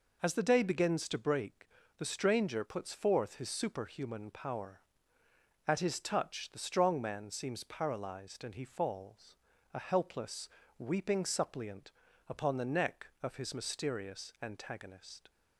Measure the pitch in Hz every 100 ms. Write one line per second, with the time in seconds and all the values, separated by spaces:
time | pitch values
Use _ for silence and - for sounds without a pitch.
0 | _ _ 175 233 196 247 196 170 175 165
1 | - 135 147 147 101 _ - - _ _
2 | 151 - 196 226 196 113 104 180 - -
3 | - 175 104 - 123 - 220 - 107 -
4 | 131 113 104 - 143 120 98 95 _ _
5 | _ _ _ _ _ _ - 151 175 -
6 | - 202 - - - - - 185 180 156
7 | 113 104 104 - 139 117 - - 156 110
8 | 98 92 98 - 123 107 127 - 160 98
9 | 95 107 - _ _ _ _ - - 185
10 | 175 - 110 - - - - _ 123 190
11 | 202 196 175 - 156 143 110 98 - _
12 | _ _ - - 151 131 123 156 143 -
13 | - _ 131 - 127 123 - - 147 117
14 | 98 95 - _ 117 101 - 113 98 92
15 | - - - _ _